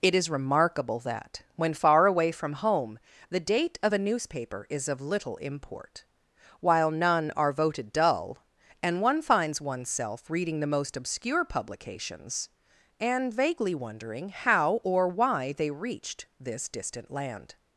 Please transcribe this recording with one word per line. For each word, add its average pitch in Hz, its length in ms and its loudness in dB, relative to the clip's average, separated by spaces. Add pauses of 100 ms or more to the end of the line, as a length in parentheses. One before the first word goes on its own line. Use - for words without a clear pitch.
It 185 140 4
is 175 160 2
remarkable 135 680 2
that, 117 420 -8 (120)
when 165 200 0
far 156 340 8
away 170 240 4
from 151 220 -6
home, 143 460 -2 (320)
the 180 100 0
date 233 420 0
of 208 100 2
a 202 60 2
newspaper 175 720 -4
is 147 180 -4
of 135 140 -4
little 143 360 -4
import, - 680 -12 (540)
while 165 320 4
none 165 400 2
are 143 200 2
voted 147 400 0
dull, 139 460 2 (420)
and 175 220 0
one 294 220 2
finds 165 360 2
oneself 127 720 -6
reading 165 300 0
the 147 80 0
most 143 280 0
obscure 254 480 -4
publications, 98 1040 -8 (500)
and 247 340 -2
vaguely 254 400 0
wondering 113 540 -8
how 190 560 2
or 185 240 2
why 180 440 0
they 147 200 -2
reached - 540 -8 (140)
this 120 280 -8
distant - 420 -10
land. 131 460 -8 (200)